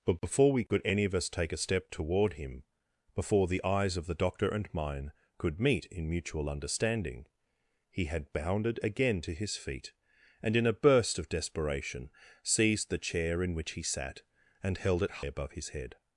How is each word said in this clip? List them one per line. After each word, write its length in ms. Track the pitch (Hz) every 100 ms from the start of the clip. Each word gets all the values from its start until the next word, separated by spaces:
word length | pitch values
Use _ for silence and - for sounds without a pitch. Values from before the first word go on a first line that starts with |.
But 160 | - 90
before 300 | - - 139
we 120 | 131
could 180 | 107 101
any 220 | 104 101
of 80 | 101
us 160 | 90 -
take 240 | - 85
a 40 | 85
step 340 | - 92 -
toward 420 | - 76 95 104
him, 300 | 82 69 64 - _ _ _ _
before 320 | - - 104 90
the 160 | 90
eyes 340 | 92 98 98 87
of 100 | 78
the 80 |
doctor 340 | 78 90 - 98
and 240 | 107 98
mine 380 | 82 76 71 69 - _ _
could 220 | 87 78
meet 260 | 131 101 -
in 220 | - 80
mutual 400 | 85 - 80 73
understanding, 760 | 73 - - 113 113 78 62 - _ _ _ _ _ _
he 160 | -
had 280 | 76 82 71
bounded 460 | 76 80 101 113 113
again 380 | 113 101 131 95
to 120 | 80
his 220 | 80 104 -
feet, 360 | - 67 - _ _ _ - _
and 140 | 113 117
in 100 | 117
a 80 |
burst 440 | 110 147 131 110 -
of 120 | 82
desperation 800 | 82 - - 76 69 - 65 62 _ - -
seized 460 | - - 110 107 -
the 100 | 87
chair 440 | - 87 82 85
in 100 | 90
which 180 | 82 -
he 100 | -
sat, 400 | - - 65 - _ _ _ _
and 140 | 98 90
held 240 | 98 87
it 200 | 98 -
above 300 | 71 71 69
his 180 | - -
head. 280 | 76 62 - _